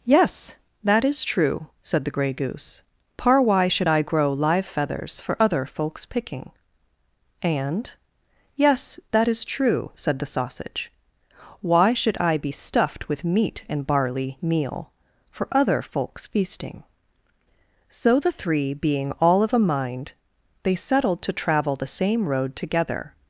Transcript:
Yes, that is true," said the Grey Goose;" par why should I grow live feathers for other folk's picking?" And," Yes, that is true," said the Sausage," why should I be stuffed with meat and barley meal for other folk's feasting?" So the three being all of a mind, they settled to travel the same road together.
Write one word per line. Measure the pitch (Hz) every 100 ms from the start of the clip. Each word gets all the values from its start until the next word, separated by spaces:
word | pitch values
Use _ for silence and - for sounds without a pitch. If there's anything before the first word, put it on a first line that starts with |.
Yes, | - 294 311 - - - _ _
that | 202 214
is | 262 285
true," | - - 143 - 156 _
said | - 156
the | 143
Grey | 143 139
Goose;" | 135 131 - - - _ _ _ -
par | 240 269
why | 233 190 185
should | - 170
I | 156
grow | 151 160 143
live | 139 151 180 190
feathers | - 143 - 151 -
for | - -
other | 220 151 131
folk's | - 156 - -
picking?" | - - 131 - _ _ _ _ _ _ _ _ _
And," | 170 147 135 180 254 - _ _ _ _ _ -
Yes, | 285 262 - - _
that | 220 226
is | 226
true," | - - 262 143 - -
said | - 139
the | 143
Sausage," | 139 123 - - - - _ _ _ _ - - -
why | 175 170 196
should | 240 226 -
I | 175 156
be | 143
stuffed | - - 254 160 - -
with | 147
meat | 170 190 214 - -
and | 147 139
barley | 143 127 131 135 135
meal | 165 165 139 - - _ _ _ _
for | - -
other | 269 247 131
folk's | - 151 127 - -
feasting?" | 214 190 - 131 101 - _ _ _ _ _ _ _ _ _ _
So | - 233 262
the | 349
three | - 180 156 139
being | 143 156 139 139 -
all | 170 190
of | 220
a | 240
mind, | 196 143 127 127 143 _ _ _ _ _
they | 190 185
settled | - 262 254 175
to | -
travel | - - 151 147 139
the | 139
same | - 190 233 180
road | 131 135
together. | - - 165 165 - - _